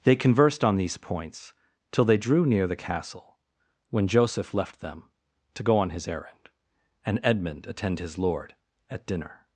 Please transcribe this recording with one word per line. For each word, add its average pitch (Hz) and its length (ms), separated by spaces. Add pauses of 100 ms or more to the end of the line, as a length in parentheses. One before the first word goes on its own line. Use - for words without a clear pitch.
They 131 120
conversed 135 480
on 104 140
these 92 200
points - 560 (380)
till 127 140
they 107 120
drew 139 280
near 101 220
the 87 80
castle, - 640 (520)
when 104 180
Joseph 110 460
left 95 260
them 80 300 (440)
to - 100
go 110 140
on 92 140
his 87 160
errand, - 420 (560)
and 104 180
Edmund 87 440
attend 90 320
his 85 180
Lord 87 380 (340)
at - 160
dinner. 85 400 (100)